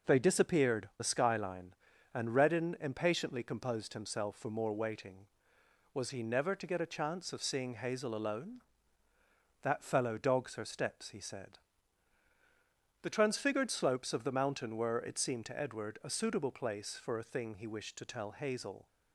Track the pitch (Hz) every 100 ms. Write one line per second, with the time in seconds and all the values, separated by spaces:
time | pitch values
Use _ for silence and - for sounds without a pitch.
0 | - 135 170 - 190 165 131 110 - -
1 | 113 - 120 110 98 92 90 - _ _
2 | _ 127 117 120 151 170 165 175 147 127
3 | 175 170 147 131 - 113 127 113 - 110
4 | 104 117 104 - 117 110 110 107 110 107
5 | 98 95 101 _ _ _ _ _ _ 135
6 | 123 131 113 123 156 190 165 175 165 -
7 | 151 175 - 127 - 139 127 113 127 127
8 | 131 110 107 107 180 247 _ _ _ _
9 | _ _ _ _ _ _ 139 143 - 139
10 | 123 110 135 131 - - 110 - 123 -
11 | - 101 - 98 98 - _ _ _ _
12 | _ _ _ _ _ _ _ _ _ _
13 | 170 - 214 208 277 269 262 - 151 127
14 | - 110 120 131 139 139 117 110 117 117
15 | - - - 123 110 123 143 110 107 -
16 | 117 - 226 202 135 - 123 104 104 -
17 | - 113 110 135 113 101 113 107 - -
18 | - 123 104 - 143 127 104 95 - _
19 | _